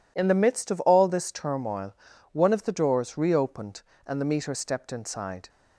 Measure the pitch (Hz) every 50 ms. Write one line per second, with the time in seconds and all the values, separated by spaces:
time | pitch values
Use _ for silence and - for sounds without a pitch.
0 | _ _ _ 180 185 190 190 190 208 247 254 - - - 202 170 - - 180 185
1 | 190 185 180 180 - - _ - - 147 139 135 123 110 104 98 98 98 _ _
2 | _ - - _ _ _ _ 151 175 196 220 208 - - 190 - 160 139 131 127
3 | 120 - - 151 156 175 170 151 135 127 _ - 107 101 101 - _ _ _ _
4 | _ - 139 139 139 147 151 151 - 156 135 - - - 139 127 _ - 131 117
5 | 110 - - 117 101 95 92 92 - - _ _ _ _ _